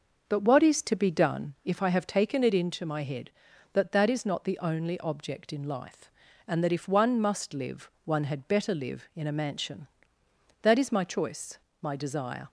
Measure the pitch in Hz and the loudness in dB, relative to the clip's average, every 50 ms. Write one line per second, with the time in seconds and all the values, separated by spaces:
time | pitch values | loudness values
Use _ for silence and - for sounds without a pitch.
0 | _ _ _ _ _ _ 208 208 202 233 254 294 320 311 294 - - - 220 185 | _ _ _ _ _ _ -2 2 6 6 8 8 8 6 4 2 0 -2 0 2
1 | 202 190 156 - 170 143 127 139 143 147 139 _ _ - 180 - 196 185 175 185 | 2 0 4 4 2 2 2 -4 -8 -10 -12 _ _ -6 -4 -2 0 0 0 0
2 | - - - 202 214 - - 269 247 233 196 185 175 180 - - 180 160 147 151 | -2 0 0 0 2 2 0 2 2 2 2 2 0 -2 -4 -6 -6 -6 -6 -6
3 | 147 131 139 120 - - _ _ _ _ - - _ _ _ 196 180 - - 202 | -6 -6 -8 -10 -10 -14 _ _ _ _ -20 -20 _ _ _ 0 0 4 4 4
4 | 202 214 262 240 - 208 175 - _ 190 190 - 180 165 160 160 165 170 175 - | 4 4 2 0 0 -2 -2 -2 _ -4 -4 -2 -2 -4 -2 -2 -4 -4 -6 -4
5 | - 160 147 147 - - 135 - - - 156 143 143 143 143 123 - - - _ | -4 -6 -6 -6 -6 -10 -10 -10 -10 -12 -10 -8 -6 -6 -6 -8 -8 -14 -18 _
6 | - _ _ _ _ _ _ _ _ - 175 165 170 170 175 165 - - 190 202 | -20 _ _ _ _ _ _ _ _ -2 0 0 2 2 0 0 0 2 4 4
7 | 220 240 254 233 214 208 202 - - - - 139 - 131 131 - - - _ _ | 4 4 2 2 2 0 0 -2 -6 -8 -6 -6 -6 -6 -8 -12 -16 -20 _ _
8 | _ 165 156 151 147 135 151 139 131 _ 208 208 - - 190 151 131 123 135 127 | _ -2 0 0 0 -2 -4 -6 -2 _ 0 0 0 0 -4 -4 -4 -6 -8 -8
9 | - _ _ 165 151 151 147 151 151 143 - - - - - - 147 _ _ _ | -12 _ _ -6 -6 -4 -4 -2 -4 -4 -4 -6 -8 -10 -10 -14 -16 _ _ _
10 | _ _ _ _ _ _ _ _ _ _ _ _ - 214 233 254 277 - 240 196 | _ _ _ _ _ _ _ _ _ _ _ _ 4 4 6 6 4 2 0 -2
11 | 180 - - 208 160 117 151 - - - - _ _ _ _ _ - 151 143 135 | -2 -2 -2 -4 -4 -4 -6 -12 -14 -14 -16 _ _ _ _ _ -6 -6 -6 -4
12 | 147 139 131 151 131 123 - 131 135 - | -6 -6 -4 -4 -6 -6 -8 -10 -10 -14